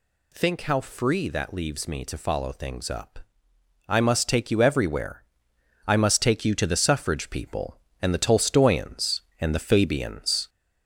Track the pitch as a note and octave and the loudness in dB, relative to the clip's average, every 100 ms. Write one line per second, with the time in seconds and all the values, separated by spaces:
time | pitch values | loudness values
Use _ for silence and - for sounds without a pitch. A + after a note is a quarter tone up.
0 | _ _ _ - F3+ F3 - C3+ - - | _ _ _ -2 -2 -2 -2 -4 -4 -4
1 | B2 F#3 A#2 D2+ C#2 F2+ D#2+ C#2+ - C#2+ | -2 0 -2 -4 -6 -6 -6 -6 -6 -8
2 | B1+ - - D2+ C2+ - C#2 B1+ - A#1 | -8 -8 -4 -2 -4 -8 -10 -8 -8 -10
3 | - - - _ _ _ _ _ - G#2+ | -10 -18 -20 _ _ _ _ _ -2 2
4 | A#2 A#2+ - B2 - A2 B2 C#3 F#2 C#2+ | 2 2 0 -2 0 4 4 4 0 -2
5 | G#1+ - _ _ _ _ _ _ - G#2+ | -6 -12 _ _ _ _ _ _ 2 4
6 | G#2+ - B2+ A2 A2 G#2 F#2 E2+ - C#3+ | 4 2 2 2 0 0 0 0 2 0
7 | - D2+ - C2+ - G#1+ G1+ - _ _ | 0 -4 -4 -8 -6 -8 -8 -12 _ _
8 | F#2 F2 - A2 - C#3+ C3 D#2 - - | -2 0 4 4 4 4 6 4 -4 -6
9 | - - _ _ E2 D#2+ - G#2 F2+ D2 | -6 -6 _ _ -2 -2 2 4 4 0
10 | A#1 G#1 - - - _ _ _ | -6 -8 -4 -4 -6 _ _ _